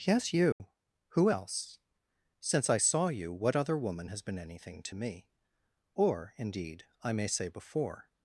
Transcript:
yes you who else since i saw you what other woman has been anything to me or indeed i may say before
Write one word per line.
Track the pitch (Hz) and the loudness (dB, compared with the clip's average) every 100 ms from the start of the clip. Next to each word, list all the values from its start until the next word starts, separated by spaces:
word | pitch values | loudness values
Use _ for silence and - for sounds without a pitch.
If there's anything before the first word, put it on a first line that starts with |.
| - | 4
yes | 233 - | 2 2
you | 170 175 - - _ _ _ _ | 4 4 2 -8 _ _ _ _
who | - 202 | 2 4
else | 98 90 - - - _ _ _ _ _ _ | 2 -4 -10 -10 -18 _ _ _ _ _ _
since | - 147 - | 0 2 4
i | 113 | 4
saw | - 156 180 | 4 2 0
you | 120 85 | -2 -6
what | 90 113 143 | 0 2 2
other | 143 156 | 0 0
woman | 113 85 87 | -2 -4 -6
has | 104 | -8
been | - 95 | -6 -6
anything | 82 85 - 87 | -8 -12 -12 -14
to | - | -12
me | 95 117 90 _ _ _ _ _ _ _ | -6 -6 -6 _ _ _ _ _ _ _
or | - 196 87 80 - | 0 2 2 -8 -8
indeed | 110 95 82 80 - _ | -6 -4 -8 -10 -18 _
i | 120 | -2
may | 110 104 | -2 -2
say | - 92 | -4 -6
before | 104 - 156 120 82 - _ | -8 -6 -4 -4 -6 -16 _